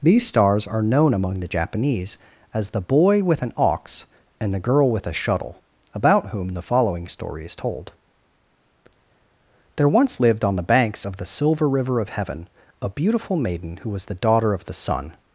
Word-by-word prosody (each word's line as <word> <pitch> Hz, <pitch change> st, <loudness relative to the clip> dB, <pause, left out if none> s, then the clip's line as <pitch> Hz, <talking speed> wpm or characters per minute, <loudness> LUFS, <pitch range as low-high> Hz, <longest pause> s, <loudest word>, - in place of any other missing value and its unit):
These 220 Hz, +10 st, +6 dB
stars 105 Hz, -, +4 dB
are 110 Hz, +2 st, -3 dB
known 130 Hz, +7 st, +4 dB
among 95 Hz, -2 st, -2 dB
the 90 Hz, -, -6 dB
Japanese 100 Hz, -, -2 dB, 0.4 s
as 110 Hz, -2 st, -2 dB
the 110 Hz, -, -3 dB
'boy 180 Hz, -, +4 dB
with 165 Hz, -7 st, +1 dB
an 120 Hz, -, -5 dB
ox' -, -, 0 dB, 0.3 s
and 105 Hz, -2 st, -2 dB
'the 95 Hz, -, -2 dB
girl 130 Hz, +7 st, +3 dB
with 110 Hz, -5 st, -2 dB
a 85 Hz, -, -5 dB
shuttle,' 80 Hz, -, -3 dB, 0.3 s
about -, -, +3 dB
whom 95 Hz, -2 st, -6 dB
the 90 Hz, -, -7 dB
following 100 Hz, -5 st, 0 dB
story 80 Hz, +2 st, -8 dB
is 85 Hz, -, -7 dB
told: -, -, -7 dB, 1.8 s
"There 145 Hz, -1 st, +4 dB
once 245 Hz, -, +3 dB
lived 115 Hz, -3 st, +3 dB
on 100 Hz, -1 st, +1 dB
the 90 Hz, -2 st, -5 dB
banks 110 Hz, -6 st, +3 dB
of 100 Hz, -1 st, -6 dB
the 100 Hz, -, -8 dB
Silver 155 Hz, +1 st, +2 dB
River 130 Hz, -3 st, 0 dB
of 105 Hz, -, -4 dB
Heaven 90 Hz, -5 st, -6 dB, 0.4 s
a 100 Hz, -, -3 dB
beautiful 195 Hz, -, -1 dB
maiden 85 Hz, -, -4 dB
who 105 Hz, -, -8 dB
was 100 Hz, -2 st, -6 dB
the 100 Hz, -3 st, -9 dB
daughter 110 Hz, -1 st, +3 dB
of 95 Hz, -, -5 dB
the -, -, -10 dB
Sun. 80 Hz, +4 st, -1 dB
110 Hz, 190 wpm, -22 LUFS, 95-135 Hz, 1.8 s, These